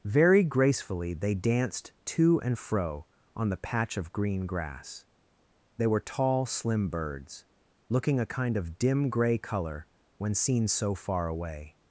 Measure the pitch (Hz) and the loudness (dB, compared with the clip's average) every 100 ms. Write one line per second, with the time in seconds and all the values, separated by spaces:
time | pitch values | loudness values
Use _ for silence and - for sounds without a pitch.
0 | 104 127 170 196 175 127 135 135 - 92 | 2 4 8 6 6 4 4 2 -2 -4
1 | 87 82 101 98 117 120 123 - - _ | -4 -2 -2 0 2 2 0 -4 -12 _
2 | - - 165 170 123 120 - 107 85 73 | -8 2 4 4 2 -4 -2 0 0 -4
3 | - _ _ - 110 92 - 117 113 - | -10 _ _ -2 -2 -2 -2 -2 -2 -4
4 | 82 - 101 95 92 90 76 65 - - | -6 -4 -2 -2 -2 -4 -6 -10 -16 -18
5 | _ _ _ _ _ _ _ - 113 107 | _ _ _ _ _ _ _ -2 2 2
6 | - - 131 131 131 - 113 110 95 82 | -2 0 2 2 -2 -4 0 0 0 -2
7 | 78 69 67 - _ _ _ _ _ 123 | -4 -6 -10 -18 _ _ _ _ _ 0
8 | 151 131 113 - 123 107 85 82 123 135 | 2 0 -2 -2 -2 -2 -4 0 2 2
9 | 143 113 117 117 - 104 82 76 - _ | 0 2 2 0 -2 -4 -4 -8 -14 _
10 | _ _ 107 104 - 123 110 - 101 95 | _ _ -2 0 2 2 2 0 -2 -2
11 | - 92 85 80 85 76 76 _ _ | -2 -2 -2 -4 -6 -10 -14 _ _